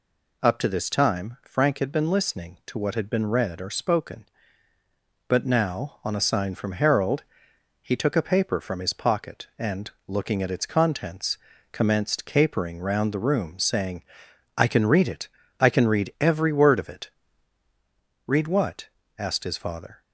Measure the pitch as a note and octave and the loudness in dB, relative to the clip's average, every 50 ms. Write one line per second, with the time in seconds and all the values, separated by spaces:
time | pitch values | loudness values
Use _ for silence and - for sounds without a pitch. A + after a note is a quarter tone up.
0 | _ _ _ _ _ _ _ _ - A#2+ - - - A2 F#2+ F2 - - - - | _ _ _ _ _ _ _ _ 2 2 2 2 -2 -2 -2 -2 -4 -2 0 2
1 | C#3+ B2 F#2 F2+ F#2 A2 B2 _ _ - - - C3+ C#3+ C#3 - C#3 C3+ C#3+ D#3 | 2 2 2 -2 -6 -10 -12 _ _ -6 0 0 0 0 2 -2 -4 -2 -2 -2
2 | D3+ D#3+ F#3 G3+ F#3+ - - - E2+ E2+ F2+ _ _ - - A2 G2+ G2+ - A#2 | -2 0 0 -2 -2 -4 -6 -8 -10 -10 -14 _ _ -10 -8 -4 -4 -2 -2 -4
3 | G2 G#2+ - A2 A2 G#2 A2 B2 A#2 F#2+ E2 D#2+ F#2 G2+ - - - - E3+ E3 | -4 -2 -2 -2 0 0 0 0 0 -2 -4 -8 -10 -8 -8 -6 -2 0 0 0
4 | - - - A2+ G#2 _ _ _ _ _ _ _ _ _ _ _ _ _ _ _ | -2 -6 -14 -14 -14 _ _ _ _ _ _ _ _ _ _ _ _ _ _ _
5 | _ _ _ _ _ _ A#2+ B2 B2+ C3 B2+ A#2 G#2 F2+ F2+ G2 C3 C#3 - _ | _ _ _ _ _ _ 0 2 2 2 2 2 2 0 -2 -6 -8 -8 -10 _
6 | - A2 G#2 G#2 - - - G#2 G2 G2 F#2+ - - G2 F#2+ F2+ C#3+ D#3 C#3 G#2 | -6 -4 -2 -2 -2 0 0 0 0 -2 -4 -6 -8 -8 -4 0 2 4 4 4
7 | F#2+ F#2+ B2+ D3 - _ _ _ _ _ _ _ _ _ _ _ _ - B2+ - | 2 0 -2 -4 -6 _ _ _ _ _ _ _ _ _ _ _ _ -2 -2 0
8 | - D3 - E3+ - - F#3+ G3 F#3 - F#2+ E2 - - F#2+ F2+ F#2 F2+ - - | 0 0 0 0 0 2 0 0 2 0 -4 -4 -4 -6 -6 -4 -4 -6 -6 0
9 | - A#2+ A2 G2+ - - - _ - _ _ - A#2 G#2+ F#2+ F#2 G#2 - _ _ | 0 0 0 0 -4 -12 -16 _ -18 _ _ -6 -4 -4 -4 -4 -8 -10 _ _
10 | _ - F#2+ G#2 G2 - A2 G2 F#2+ F2+ F#2 - - - - D#3+ E3 E3 D3 - | _ -4 -4 -4 -2 0 -2 -2 0 -2 -4 -6 -6 0 2 2 2 2 0 -4
11 | - F2 F2 F#2+ - - - _ _ _ - _ _ _ - - A#2 G#2+ G#2+ G#2+ | -6 -8 -8 -8 -8 -8 -8 _ _ _ -20 _ _ _ -2 0 2 4 4 2
12 | G#2 - - - - - - C#3+ D3+ D3+ - G#2+ F2 E2+ E2+ E2+ F2+ F#2+ G2+ G#2+ | 0 -2 -6 -8 -8 0 2 2 2 2 0 -4 -4 -4 -6 -6 -4 -2 0 0
13 | G#2+ G#2+ G#2 F#2+ G2+ C3 D3 A#2+ F2+ D#2 E2+ F#2+ - - - G#2+ F#2+ F#2 F2+ F2 | 0 0 -2 -2 -2 0 0 -2 -2 -6 -6 -6 -4 -2 -2 -2 -2 -2 -6 -8
14 | _ _ - - - - _ _ _ _ _ - A#2+ A#2+ - A#2+ G#2+ G#2+ C3+ F3+ | _ _ -20 -20 -20 -20 _ _ _ _ _ 2 2 4 4 2 4 4 4 4
15 | F3+ A#2+ D#2+ - - - _ _ _ _ _ _ C3 B2+ - C3+ A#2+ A2 G#2+ G#2 | 4 0 -2 -8 -12 -18 _ _ _ _ _ _ 2 4 6 4 4 4 4 2
16 | G2 - _ _ D3 E3 D#3+ D#3 D#3 D#3+ D3+ C#3+ D3 D3 C3 G2+ E2 - F2+ F#2 | 0 -4 _ _ 2 2 2 2 0 0 4 6 6 6 6 4 0 -8 -12 -14
17 | - - _ _ _ _ _ _ _ _ _ _ _ _ _ _ _ _ _ _ | -16 -18 _ _ _ _ _ _ _ _ _ _ _ _ _ _ _ _ _ _
18 | _ _ _ _ _ - C3+ D3+ D3+ D#3+ F3 G3+ D#3+ F#2 F2 - - _ _ _ | _ _ _ _ _ 0 0 0 0 2 0 0 0 0 -4 -10 -18 _ _ _
19 | _ _ _ - G#2 F#2+ - - - F#2 E2+ - - F2+ E2+ E2 F2+ - - _ | _ _ _ -6 -6 -4 -4 -4 -6 -6 -8 -6 -8 -8 -8 -8 -12 -16 -20 _
20 | _ _ | _ _